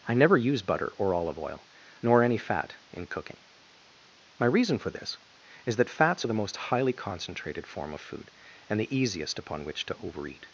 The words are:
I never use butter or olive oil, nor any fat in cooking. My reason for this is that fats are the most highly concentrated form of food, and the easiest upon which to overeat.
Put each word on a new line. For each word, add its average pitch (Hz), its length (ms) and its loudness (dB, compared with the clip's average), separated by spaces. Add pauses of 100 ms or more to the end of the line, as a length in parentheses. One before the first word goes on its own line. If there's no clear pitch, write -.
I 117 60 0
never 147 240 8
use 127 240 2
butter - 360 -2
or 98 160 2
olive 85 240 0
oil, 73 300 -8 (340)
nor 120 220 6
any 120 140 2
fat - 380 -4 (180)
in 87 120 -8
cooking. - 320 -10 (1000)
My 123 60 4
reason 175 320 4
for 95 120 -4
this - 280 -10 (480)
is 117 100 0
that 113 140 4
fats 165 360 2
are 127 40 -4
the 113 60 0
most 107 240 -2
highly 127 360 0
concentrated 87 760 -8
form 76 280 -8
of 73 80 -10
food, - 280 -12 (400)
and 107 100 0
the 110 160 -2
easiest 98 440 -2
upon 76 240 -8
which 76 220 -8
to - 180 -6
overeat. 73 400 -10 (100)